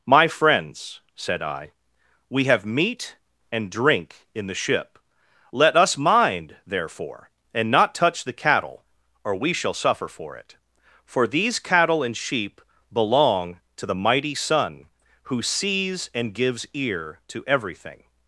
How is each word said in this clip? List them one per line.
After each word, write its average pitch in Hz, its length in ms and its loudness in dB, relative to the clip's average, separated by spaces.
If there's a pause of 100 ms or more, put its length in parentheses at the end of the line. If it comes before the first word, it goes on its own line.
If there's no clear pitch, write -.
"'My 147 220 8
friends,' 117 720 0 (140)
said 87 260 -6
I, 73 300 -8 (580)
'we 131 160 0
have 117 200 2
meat 156 520 -4 (340)
and 110 200 -4
drink 107 640 0
in 104 140 -6
the 92 80 -8
ship, - 420 -4 (540)
let 147 240 4
us 175 220 4
mind, 143 680 0
therefore, 82 680 -8 (220)
and 113 180 0
not 185 240 4
touch - 300 0
the 127 80 -8
cattle, 90 520 0 (400)
or 101 100 0
we 143 180 -2
shall 101 200 -4
suffer 110 340 -2
for 76 300 -14
it; - 200 -20 (480)
for 123 220 0
these 196 320 -2
cattle 165 440 2
and 120 120 -6
sheep - 460 -6 (320)
belong 107 680 2 (180)
to - 100 -8
the 98 80 -2
mighty 131 400 0
sun, 120 520 -2 (360)
who 120 200 -4
sees 190 720 -4
and 117 200 -4
gives 123 380 -2
ear 90 540 -6
to 135 200 -10
everything. 101 560 -4 (240)